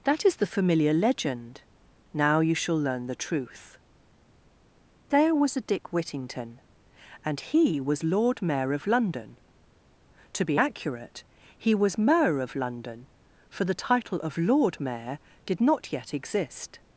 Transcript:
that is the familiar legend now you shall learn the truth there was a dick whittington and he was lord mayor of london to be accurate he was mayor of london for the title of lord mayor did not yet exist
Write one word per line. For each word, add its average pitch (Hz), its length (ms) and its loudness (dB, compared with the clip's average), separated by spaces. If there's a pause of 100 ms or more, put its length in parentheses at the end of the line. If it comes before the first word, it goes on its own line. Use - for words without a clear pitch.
that 302 220 0
is 370 120 4
the 202 120 -2
familiar 160 440 4
legend 135 680 -2 (500)
now 147 280 4
you 160 160 4
shall 165 220 0
learn 131 280 -2
the 123 100 -6
truth - 640 -6 (1300)
there 311 260 4
was 285 200 2
a 262 60 -2
dick - 320 -4
whittington 127 680 -6 (640)
and 147 160 -2
he 262 400 2
was 143 240 0
lord 208 380 0
mayor 139 320 0
of 143 140 -4
london 196 520 -2 (920)
to - 140 -2
be 147 120 2
accurate 147 680 -2 (340)
he 220 160 2
was 202 240 2
mayor 226 400 4
of 127 160 -4
london 120 560 -6 (400)
for - 140 -4
the 180 100 0
title 240 460 -2
of 156 180 -6
lord 214 400 2
mayor 127 400 -6 (280)
did 185 140 -4
not 302 320 2
yet 131 220 -6
exist - 640 -6 (200)